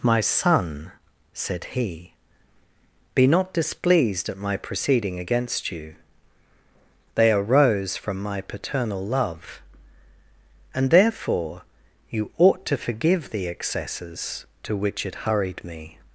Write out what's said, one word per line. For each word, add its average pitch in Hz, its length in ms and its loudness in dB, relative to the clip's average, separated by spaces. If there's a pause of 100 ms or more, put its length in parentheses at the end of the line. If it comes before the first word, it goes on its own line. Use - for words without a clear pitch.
"My 113 180 4
son," 90 680 0 (420)
said - 320 -6
he, 87 480 -6 (1000)
"be 127 140 6
not 180 260 2
displeased 151 760 2
at 98 80 -8
my 98 200 -2
proceeding 101 640 -2
against 120 520 -2
you; 78 240 -10 (1200)
they 113 160 6
arose 104 680 2
from 98 200 -4
my 101 240 -4
paternal 104 640 -4
love, 104 560 -4 (1120)
and 131 160 0
therefore 107 760 2 (460)
you 107 280 -4
ought - 280 6
to 139 120 0
forgive 147 520 -2
the 95 180 -4
excesses - 960 -8 (180)
to 107 120 -2
which 101 300 -2
it 92 100 -6
hurried 101 480 -2
me." 80 360 -12 (160)